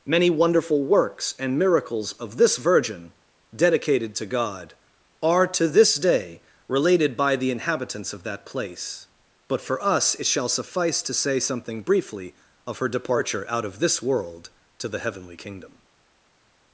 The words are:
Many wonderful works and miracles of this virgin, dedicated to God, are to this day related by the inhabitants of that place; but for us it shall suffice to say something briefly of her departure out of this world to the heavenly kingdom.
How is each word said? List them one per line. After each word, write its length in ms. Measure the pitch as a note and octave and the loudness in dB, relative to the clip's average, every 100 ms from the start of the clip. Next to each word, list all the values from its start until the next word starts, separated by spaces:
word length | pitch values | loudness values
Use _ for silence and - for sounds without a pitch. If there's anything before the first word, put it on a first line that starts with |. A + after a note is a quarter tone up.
Many 260 | - E3+ F3 | 2 4 4
wonderful 520 | D#3 E3+ E3+ - D3 | 4 4 4 2 0
works 520 | C#3 G3 A2 - - - | 4 4 2 -4 -8 -4
and 220 | C3 C3+ | -2 2
miracles 540 | F#3+ E3 - A#2 G#2 | 4 2 2 -4 -6
of 240 | - A2+ A#2 | -8 -10 2
this 200 | D#3 - | 2 4
virgin, 540 | C3+ F3 A#2+ F2+ E2+ _ _ _ _ | 2 2 0 -10 -14 _ _ _ _
dedicated 600 | A2+ E3+ D#3+ D#3 C3 A2+ | 2 2 4 2 0 0
to 100 | G#2 | -8
God, 480 | G#2 B2 A2+ F#2+ E2+ - _ _ _ _ | -4 -4 -4 -6 -16 -20 _ _ _ _
are 240 | D#3+ F3 | 2 4
to 220 | F3+ F3+ E3 | 2 2 4
this 280 | D#3 A3 | 6 6
day 460 | D3 F3+ C3+ F2+ E2 _ _ - | 4 2 2 -2 -14 _ _ -4
related 480 | C3+ E3 F3+ D3 | 0 4 4 2
by 200 | B2 C#3 | 2 0
the 160 | C3+ B2+ | 2 0
inhabitants 600 | A#2+ E3 D#3 B2+ A2+ G2+ | -2 -2 -2 -4 -6 -8
of 120 | G2+ | -10
that 220 | G#2+ G2+ | -10 -10
place; 600 | - C3 G2+ F2 - - - _ _ _ _ | -8 -8 -8 -10 -12 -14 -18 _ _ _ _
but 140 | C3 | -6
for 220 | - C3 | -4 -2
us 320 | G3+ D#3+ - | 0 2 2
it 100 | - | 0
shall 240 | C#3+ D3 B2 | -2 0 0
suffice 540 | - - F#3 E3+ D3 | -4 -4 -2 0 -2
to 100 | - | -4
say 260 | A#2+ D3 C3 | -2 0 0
something 440 | - B2 A2+ A2+ | -2 -4 -6 -8
briefly 500 | G#2 G3 - G#2 F#2 _ _ _ | 0 0 0 -12 -12 _ _ _
of 140 | - A2+ | -12 -4
her 80 | B2 | -4
departure 580 | A#2+ - B2 - G#2 - | -4 0 0 0 -4 -4
out 180 | A#2 | -4
of 120 | G#2+ F#2+ | -4 -2
this 240 | D#3+ - | -2 0
world 480 | A#2+ B2+ F2 E2+ - _ _ _ | -2 -2 -4 -12 -20 _ _ _
to 100 | A2+ | -8
the 100 | G2 | -6
heavenly 380 | A2+ F#2+ F2+ | -6 -8 -16
kingdom. 440 | E2 G2+ G2 E2 _ _ _ _ _ _ _ _ _ _ | -16 -14 -14 -18 _ _ _ _ _ _ _ _ _ _